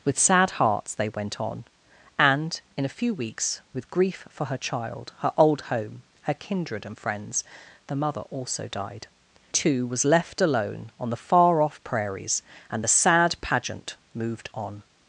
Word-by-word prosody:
With 140 -2 0
sad 185 +6 +7
hearts 105 - +1
they 105 - -1
went 105 -1 -7
on, - - -6 0.5
and, 150 +3 +4 0.2
in 140 - -2
a 135 - -6
few 240 -1 -1
weeks, 115 - -3
with 130 - -8
grief 185 +1 0
for 150 - -5
her 135 -2 -4
child, 125 -2 -6
her - - 0
old 155 -3 +6
home, 120 -1 -5 0.2
her 150 - -1
kindred 155 - -6
and 105 +1 -12
friends, 105 0 -3 0.4
the 145 - -5
mother 150 +1 -2
also 130 -2 -5
died. - - -8 0.4
Too, 125 -2 +2
was 125 +1 +1
left 165 +6 +3
alone 115 - 0
on 125 - -4
the 120 - -3
far 175 -1 +5
off 150 0 -2
prairies, 105 -6 -2 0.3
and 115 0 -4
the 115 - -1
sad 170 +3 +7
pageant - - -3 0.2
moved 115 0 -6
on. 105 -1 -9
130 Hz, 165 wpm, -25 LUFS, 110-160 Hz, 0.5 s, sad